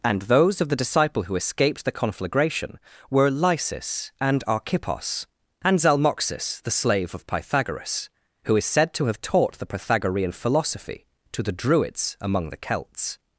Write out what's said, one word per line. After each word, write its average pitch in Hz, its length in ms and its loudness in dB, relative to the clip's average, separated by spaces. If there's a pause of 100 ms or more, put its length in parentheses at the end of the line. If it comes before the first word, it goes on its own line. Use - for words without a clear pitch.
And 104 200 0
those 147 380 4
of 151 80 0
the 143 60 2
disciple 139 480 0
who 92 120 -4
escaped - 500 0
the - 60 0
conflagration 113 880 -2 (300)
were 135 220 6
Lysis 151 880 -2
and 135 280 0
Archippos - 800 -4 (380)
and 185 160 4
Zalmoxis - 840 2
the - 60 -4
slave 101 440 0
of 90 120 -10
Pythagoras, - 840 -4 (360)
who 110 100 4
is 104 100 2
said 160 280 2
to 147 120 0
have 110 160 -2
taught - 360 2
the - 80 -6
Pythagorean 95 680 0
philosophy - 760 -4 (260)
to - 100 -6
the 98 100 -2
Druids 117 680 0
among 95 300 -2
the - 60 -10
Celts.! - 640 -8 (180)